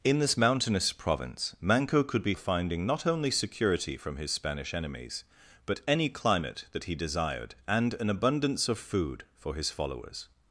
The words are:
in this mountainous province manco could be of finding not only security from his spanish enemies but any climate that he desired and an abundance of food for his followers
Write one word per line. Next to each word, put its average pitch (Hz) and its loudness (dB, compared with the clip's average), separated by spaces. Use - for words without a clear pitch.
in 139 4
this 147 2
mountainous 117 4
province 64 -2
manco 135 4
could 123 0
be 101 0
of 90 -2
finding 87 0
not 147 0
only 160 0
security - 2
from 73 -8
his 73 -6
spanish 71 -4
enemies 69 -6
but - -2
any 151 2
climate 87 0
that 80 -6
he 87 -4
desired 76 -2
and 113 2
an 107 -2
abundance 135 2
of 113 0
food 80 -2
for - -6
his 76 -4
followers - -6